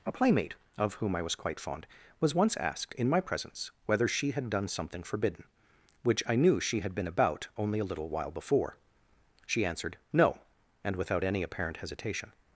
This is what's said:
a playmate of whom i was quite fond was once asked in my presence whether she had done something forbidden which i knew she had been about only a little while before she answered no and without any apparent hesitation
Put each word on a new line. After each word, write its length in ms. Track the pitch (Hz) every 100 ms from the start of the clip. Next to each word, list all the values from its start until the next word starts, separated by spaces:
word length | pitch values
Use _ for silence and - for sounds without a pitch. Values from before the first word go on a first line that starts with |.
a 60 | -
playmate 440 | - 269 139 80 - _ -
of 180 | 104
whom 200 | - 107
i 60 | 90
was 140 | 85
quite 240 | - 85 80
fond 260 | - 73 - - - _
was 140 | 160
once 240 | 160 220 -
asked 380 | 82 - -
in 140 | - 120
my 120 | 175
presence 500 | 185 85 - - - _
whether 220 | - 107 117
she 240 | - 143
had 180 | 131 120
done 180 | 104 98
something 360 | - 80 90
forbidden 400 | - 113 107 87 - _ _ _ _ _
which 200 | 120 113 -
i 80 |
knew 240 | 117 175 110
she 200 | - 113
had 160 | 92
been 120 | 92 90
about 400 | 92 101 78 - -
only 220 | 104 107
a 60 |
little 240 | 98 85 80
while 220 | 78 71
before 460 | 80 - 139 78 - _ _ _ _ _ _
she 200 | - 120
answered 320 | 92 82 82 - _
no 280 | 151 139 - _ _ _ _
and 120 | 101
without 280 | 92 90 92
any 200 | 95 98
apparent 340 | 82 - 82 80
hesitation 540 | 82 87 110 - 110 _ _